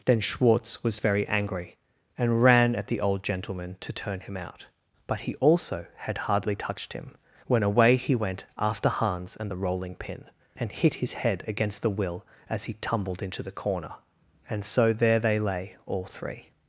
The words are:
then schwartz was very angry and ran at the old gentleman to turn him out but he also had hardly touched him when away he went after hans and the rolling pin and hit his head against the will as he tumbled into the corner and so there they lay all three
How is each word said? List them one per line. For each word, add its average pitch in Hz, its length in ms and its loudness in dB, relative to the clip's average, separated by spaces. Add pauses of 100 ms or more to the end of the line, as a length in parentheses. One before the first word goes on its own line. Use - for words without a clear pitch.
then 120 140 4
schwartz - 640 2
was 113 140 0
very 101 300 0
angry 101 500 -4 (400)
and 117 240 2
ran 120 340 6
at 101 120 -4
the - 120 -2
old 98 220 0
gentleman 92 600 -6
to - 120 -8
turn 98 280 -6
him 101 140 -10
out 90 300 -12 (400)
but 110 160 -4
he 120 140 -6
also 131 600 2
had - 320 -6
hardly 104 300 0
touched - 380 -6
him - 220 -10 (320)
when 117 140 4
away 113 360 6
he 127 180 2
went 98 300 -4 (120)
after 107 300 0
hans 92 520 -2
and 107 100 -6
the 95 100 -4
rolling 92 380 -2
pin - 340 -12 (280)
and 117 120 -4
hit - 260 2
his - 180 -2
head 101 340 -2
against 104 340 -2
the 113 80 2
will 95 360 -2 (240)
as 107 160 -4
he 110 80 -6
tumbled 95 480 -4
into 95 200 -6
the 98 120 -10
corner 90 400 -4 (560)
and 104 160 -4
so 117 260 4
there 113 280 4
they 107 200 2
lay 95 460 -4
all 98 220 -4
three - 440 -12 (180)